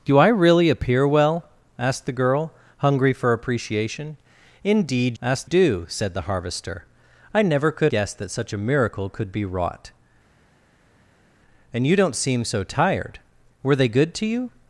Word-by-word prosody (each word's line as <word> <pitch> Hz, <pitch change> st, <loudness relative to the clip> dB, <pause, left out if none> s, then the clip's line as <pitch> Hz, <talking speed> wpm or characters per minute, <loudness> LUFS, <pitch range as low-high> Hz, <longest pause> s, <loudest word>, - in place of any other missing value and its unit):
"Do 140 Hz, -1 st, +4 dB
I 195 Hz, -, +9 dB
really 170 Hz, -6 st, +6 dB
appear 130 Hz, -1 st, +2 dB
well?" 150 Hz, +3 st, +3 dB, 0.3 s
asked 130 Hz, +1 st, -3 dB
the -, -, -2 dB
Girl, 130 Hz, +5 st, 0 dB, 0.3 s
hungry 135 Hz, -1 st, +3 dB
for 125 Hz, -2 st, +1 dB
appreciation. 115 Hz, +4 st, -4 dB, 0.5 s
"Indeed 130 Hz, -, 0 dB
asked 130 Hz, +1 st, -3 dB
do!" 135 Hz, -, +2 dB
said -, -, -4 dB
the -, -, -7 dB
Harvester. -, -, -6 dB, 0.5 s
"I 215 Hz, +1 st, +3 dB
never 160 Hz, -4 st, +2 dB
could 155 Hz, 0 st, +1 dB
guessed 105 Hz, -4 st, -2 dB
that 100 Hz, -3 st, -9 dB
such 115 Hz, +1 st, -6 dB
a 105 Hz, -1 st, -5 dB
miracle 115 Hz, -6 st, 0 dB
could 95 Hz, -1 st, -8 dB
be 105 Hz, -2 st, -4 dB
wrought. 90 Hz, -2 st, -6 dB, 1.8 s
And 120 Hz, +2 st, -1 dB
you 180 Hz, +8 st, +4 dB
don't 185 Hz, -7 st, +3 dB
seem 125 Hz, -4 st, -1 dB
so 100 Hz, -4 st, -2 dB
tired. -, -, -1 dB, 0.4 s
Were 140 Hz, +2 st, +3 dB
they 135 Hz, -3 st, +3 dB
good 145 Hz, +8 st, +1 dB
to 220 Hz, -, -3 dB
you?" 240 Hz, +2 st, -4 dB
135 Hz, 160 wpm, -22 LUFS, 115-155 Hz, 1.8 s, I